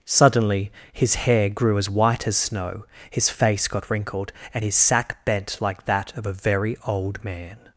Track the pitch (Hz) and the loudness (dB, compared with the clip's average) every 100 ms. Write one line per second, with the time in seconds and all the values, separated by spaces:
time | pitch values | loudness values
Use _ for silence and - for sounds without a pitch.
0 | - - 139 117 107 98 101 - - - | 0 6 6 6 2 0 -4 -10 -20 -2
1 | 123 - - 117 101 104 117 101 98 101 | 0 2 2 4 2 2 2 2 0 2
2 | 110 117 - 101 - 104 90 95 - - | 2 2 -2 -2 -2 -4 -6 -8 -14 -20
3 | - - - - 110 101 - 101 - 107 | -8 -2 -2 2 0 2 -2 -4 -4 -6
4 | 104 98 98 - - 120 107 - - 120 | -4 -6 -8 -12 -10 -4 -2 2 4 2
5 | - - - 104 92 - 101 95 - 98 | 0 -6 -2 -2 -4 -4 -4 -4 -2 -2
6 | 98 - 107 95 107 98 107 123 - 101 | -2 -8 -6 -2 0 0 0 -4 -4 -2
7 | 95 98 98 87 87 110 - | -2 -6 -8 -10 -12 -16 -20